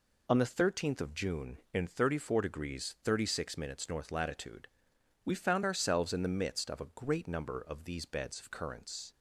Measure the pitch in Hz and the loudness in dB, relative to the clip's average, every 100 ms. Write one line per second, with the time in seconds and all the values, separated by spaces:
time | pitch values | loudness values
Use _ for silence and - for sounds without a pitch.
0 | _ _ - 127 120 - 180 - 156 131 | _ _ 4 4 4 4 4 4 -2 0
1 | 73 76 98 80 64 62 _ 95 87 - | -4 0 0 0 -4 -12 _ 0 0 4
2 | 127 147 - 117 95 76 73 67 - - | 4 4 2 2 2 -2 -4 -4 -6 -4
3 | - 110 107 - 80 - 71 67 - 80 | 0 2 2 0 -2 -4 -6 -6 -4 -4
4 | 73 80 80 71 - 55 - _ _ _ | -2 -2 -2 -4 -12 -14 -18 _ _ _
5 | _ _ - 185 - 185 196 185 - 87 | _ _ -2 0 2 2 2 0 4 4
6 | 85 90 92 95 85 - - 73 73 - | 4 2 2 2 0 -2 -4 -6 -8 -8
7 | 123 156 90 82 71 65 - 76 82 87 | -2 -2 0 -4 -2 -6 -6 -8 -6 -6
8 | 80 73 65 - - - 76 60 - - | -4 -4 -4 -8 -12 -8 -6 -8 -10 -10
9 | - _ | -12 _